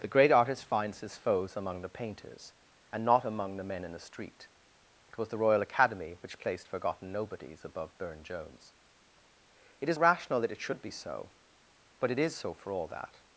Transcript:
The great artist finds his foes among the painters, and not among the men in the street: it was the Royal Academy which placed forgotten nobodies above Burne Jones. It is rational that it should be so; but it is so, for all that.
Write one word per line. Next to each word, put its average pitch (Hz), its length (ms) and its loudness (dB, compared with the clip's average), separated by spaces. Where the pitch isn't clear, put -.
The 110 160 2
great 143 140 10
artist 127 340 4
finds 104 360 -2
his 104 140 -10
foes 95 400 0
among 92 280 -6
the 92 60 -8
painters, - 640 -12
and 110 140 -4
not 120 180 6
among 104 340 -4
the 95 60 -8
men 95 200 -6
in 85 80 -10
the 82 80 -12
street: - 480 -14
it - 80 -20
was 110 120 -4
the 113 100 -6
Royal 107 240 6
Academy 98 640 2
which - 160 -14
placed 92 280 -4
forgotten 95 440 -6
nobodies 95 520 -8
above 80 360 -10
Burne 80 240 -10
Jones. 78 500 -12
It 147 100 -4
is 160 100 0
rational 165 440 4
that 113 100 0
it - 100 -10
should - 220 -6
be 107 80 -10
so; - 400 -10
but 123 100 0
it 120 80 0
is 156 160 0
so, 87 200 -8
for - 180 -10
all 90 160 -4
that. - 320 -12